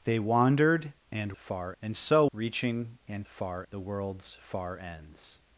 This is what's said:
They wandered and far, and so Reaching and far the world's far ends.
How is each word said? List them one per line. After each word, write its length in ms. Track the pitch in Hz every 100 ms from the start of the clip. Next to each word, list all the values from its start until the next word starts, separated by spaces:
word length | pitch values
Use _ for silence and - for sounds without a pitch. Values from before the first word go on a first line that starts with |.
They 160 | - 113
wandered 720 | 104 117 127 139 156 165 156 - _
and 220 | 107 104 95
far, 340 | - 95 90 -
and 140 | 110 107
so 300 | - 156 143
Reaching 680 | 107 113 - 123 117 117 117 -
and 180 | 104 101
far 340 | - 95 90 92
the 80 | 101
world's 580 | 92 101 98 95 - -
far 340 | - 98 90 90
ends. 600 | 90 80 78 - - - _